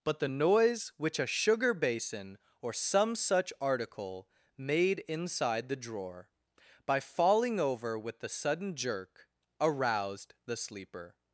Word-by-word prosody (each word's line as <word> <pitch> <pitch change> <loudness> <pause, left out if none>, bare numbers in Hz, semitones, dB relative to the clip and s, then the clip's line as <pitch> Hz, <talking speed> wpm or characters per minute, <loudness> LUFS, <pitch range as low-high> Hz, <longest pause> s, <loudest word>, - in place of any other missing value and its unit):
But 155 0 -1
the 145 - +1
noise 205 - +4
which 160 0 -2
a - - +2
sugar 235 +3 +3
basin 110 - -3 0.2
or 120 -2 -5
some 210 +4 +3
such 185 -4 +2
article 110 -8 -3 0.3
made 160 +8 +2
inside 155 -8 -2
the 140 - -2
drawer, 95 -8 -10 0.6
by 135 0 +2
falling 205 - +3
over 120 -5 -1
with 115 +1 -9
the - - -7
sudden 165 +5 -3
jerk, 120 -8 -5 0.3
aroused 115 -10 0
the 120 -1 -4
sleeper. 95 -6 -10
135 Hz, 130 wpm, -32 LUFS, 115-180 Hz, 0.6 s, noise